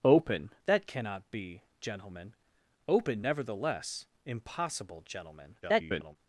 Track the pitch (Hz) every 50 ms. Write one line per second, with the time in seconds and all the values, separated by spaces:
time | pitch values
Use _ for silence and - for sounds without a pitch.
0 | - 131 143 165 - - 107 82 73 104 - _ _ - 196 202 196 - - 135
1 | 113 104 98 98 98 _ - 110 95 90 87 85 _ _ _ _ - 113 104 98
2 | 98 101 90 87 85 107 _ _ _ _ _ _ _ _ _ _ _ - 170 233
3 | 226 151 120 107 104 135 151 147 131 113 107 98 117 160 117 78 - - - -
4 | - _ _ _ _ - 120 113 _ - - - 175 160 - - 104 87 87 82
5 | 78 - - 95 85 80 78 76 71 78 107 _ - 87 208 226 82 80 92 76
6 | 76 78 76 _ _